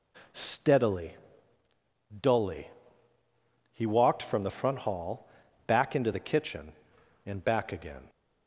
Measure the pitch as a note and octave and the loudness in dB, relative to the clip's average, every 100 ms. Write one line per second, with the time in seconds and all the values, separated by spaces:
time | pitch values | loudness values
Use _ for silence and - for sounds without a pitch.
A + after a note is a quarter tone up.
0 | _ - - - - - - C#3 A#2 F#2 | _ -20 -14 -6 -4 0 4 4 4 0
1 | E2 - - - _ _ _ _ _ _ | -6 -14 -20 -20 _ _ _ _ _ _
2 | _ G#2+ C3+ A#2+ G2 D2+ - - - _ | _ -2 2 4 2 -6 -12 -20 -20 _
3 | _ _ _ _ _ _ _ - A2+ A2 | _ _ _ _ _ _ _ -4 2 4
4 | B2+ D#3 - A2 G2 - B2+ C3+ - F#2 | 4 2 -4 -2 -2 -2 -4 -2 -4 -4
5 | E2+ A#2 - - _ _ - A2+ C3+ C#3+ | -6 -8 -12 -20 _ _ 2 2 2 0
6 | A2+ F#2 - D#3 - D#2+ D2+ - _ _ | -2 -2 -2 -2 -2 -12 -14 -20 _ _
7 | _ _ F#2+ G2 A#2 A2 - F2+ E2+ C#2 | _ _ -10 -4 0 -2 -2 -10 -10 -16
8 | - _ _ _ | -20 _ _ _